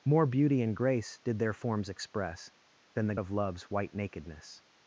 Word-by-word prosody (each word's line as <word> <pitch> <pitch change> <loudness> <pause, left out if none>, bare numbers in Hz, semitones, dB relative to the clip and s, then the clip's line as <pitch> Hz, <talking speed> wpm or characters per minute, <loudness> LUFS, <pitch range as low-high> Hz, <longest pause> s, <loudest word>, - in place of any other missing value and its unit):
More 155 +3 +7
beauty 140 -1 +5
and 110 -2 0
grace 125 -2 +1
did 120 -3 0
their 110 0 +1
forms 105 -2 -2
express 100 - -6 0.4
Than 110 -1 +1
the 105 - 0
Of 100 -3 -3
Love's 100 -3 -2
white 100 -1 -2
nakedness. 85 -6 -8
110 Hz, 175 wpm, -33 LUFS, 100-125 Hz, 0.4 s, More